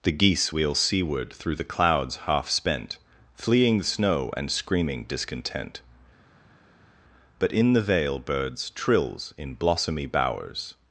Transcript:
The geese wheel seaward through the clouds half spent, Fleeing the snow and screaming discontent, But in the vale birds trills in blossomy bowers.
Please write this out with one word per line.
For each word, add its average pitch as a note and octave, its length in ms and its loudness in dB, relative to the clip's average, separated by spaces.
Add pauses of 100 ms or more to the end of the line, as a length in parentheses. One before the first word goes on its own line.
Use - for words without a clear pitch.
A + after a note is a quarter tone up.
The F#2 80 2
geese E2 400 2
wheel D#2 260 0
seaward D2 580 -2
through D#2 240 -4
the D#2 80 -6
clouds D#2 600 0
half D2 240 0
spent, - 500 -4 (360)
Fleeing A#2 440 4
the F2+ 60 -2
snow D#2 520 0
and C#2 120 -4
screaming D2+ 540 -2
discontent, - 760 -8 (1600)
But F2+ 120 2
in A#2+ 220 4
the A#2+ 80 6
vale E2 380 2
birds C2 520 -4
trills D2 680 0
in C#2 160 -8
blossomy E2 500 0
bowers. B1 720 -4 (160)